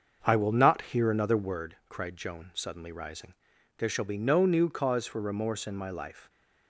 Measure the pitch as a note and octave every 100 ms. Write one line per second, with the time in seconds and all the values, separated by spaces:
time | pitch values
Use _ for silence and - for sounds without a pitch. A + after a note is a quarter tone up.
0 | _ _ - A2+ G#2 A#2 C#3 - - B2
1 | A2+ G#2+ G#2 A2+ F#2+ F2 E2 - _ -
2 | F2+ F2 F#2+ E2+ E2+ - F#2+ E2+ E2+ E2
3 | D#2+ D#2+ - - _ _ _ _ A2+ -
4 | G2+ G2+ A#2 D#3+ F#3+ E3+ E3+ - C3+ B2
5 | - A2+ G#2 G#2 A2 G#2+ - G2 F#2+ F2
6 | D2 - - _ _ _